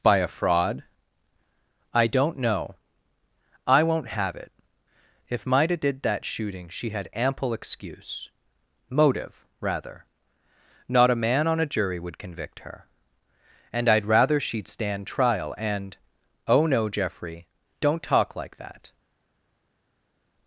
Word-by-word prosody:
"By - - +7
a - - +1
fraud?" 85 0 0 1.1
"I 120 -1 +5
don't 135 +6 +1
know," 110 -7 -1 0.9
"I 135 +4 +7
won't 160 -4 0
have 95 -4 -2
it! - - -14 0.8
If 120 - -4
Maida 150 +7 +3
did 140 -3 -1
that - - -1
shooting 95 -5 -5
she 115 +6 -5
had 100 -4 -5
ample 130 +1 -1
excuse, 115 - -6 0.6
motive, 145 0 +2
rather. - - -5 0.8
Not 125 0 +6
a 120 -1 0
man 125 +7 +2
on 165 0 +1
a 160 - +2
jury 95 -9 -1
would 85 -2 -9
convict 85 -4 -10
her. - - -15 0.9
And 120 0 +3
I'd 110 -1 +4
rather 130 +7 +5
she'd 110 -7 -3
stand 100 -3 -4
trial 105 - 0
and," 100 -3 -4 0.5
"Oh, 150 - +6
no, 125 -9 +2
Jeffrey, 85 -4 -5 0.3
don't 150 +3 +2
talk - - +2
like - - -9
that! - - -15
115 Hz, 130 wpm, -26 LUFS, 100-135 Hz, 1.1 s, By